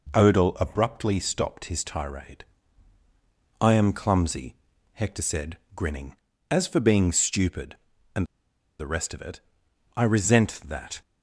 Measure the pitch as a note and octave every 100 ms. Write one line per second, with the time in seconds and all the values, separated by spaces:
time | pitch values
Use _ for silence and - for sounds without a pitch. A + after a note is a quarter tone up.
0 | - A2+ G#2 G2 F2+ - D#2+ - A#2 -
1 | A2 G2 - - - - - E2+ - E2
2 | C#2+ C2+ C2+ C#2+ - _ _ _ _ _
3 | _ _ _ _ _ _ A2+ A2 G#2 F#2+
4 | A2 F#2 E2 - B1+ _ _ _ _ -
5 | G#2+ - - E2 D2+ - _ - D#2+ C#2+
6 | C#2 - _ _ _ D#3+ F3 E3 A2+ G#2
7 | F2+ - - G2+ F#2 - C#2 - _ _
8 | _ G2 F2 _ _ _ _ - D2 E2
9 | - - - - _ _ _ _ _ -
10 | A#2 G#2+ G2 A#2+ G#2+ - D2+ D2 - -
11 | _ _